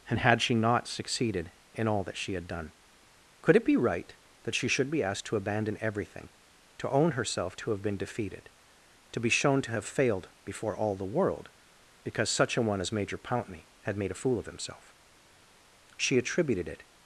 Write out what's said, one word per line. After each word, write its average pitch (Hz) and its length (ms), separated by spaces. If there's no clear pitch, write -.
And 117 100
had 120 220
she - 140
not 113 320
succeeded 98 640
in 113 140
all 104 160
that - 140
she - 160
had 87 140
done? 82 260
Could 165 140
it 233 100
be 294 120
right 104 380
that 117 120
she - 120
should 131 220
be 151 140
asked 98 240
to - 80
abandon 104 440
everything, 104 500
to - 100
own 147 220
herself 107 460
to - 140
have 101 100
been 101 160
defeated, 95 520
to - 80
be 117 100
shown 139 340
to 120 80
have 110 140
failed 113 440
before 101 320
all 104 200
the 95 100
world, 117 440
because - 260
such - 280
a 135 40
one 104 200
as 87 100
Major 101 260
Pountney 95 500
had 104 160
made 98 140
a 92 80
fool 123 200
of 85 60
himself? - 480
She - 200
attributed 120 500
it 78 160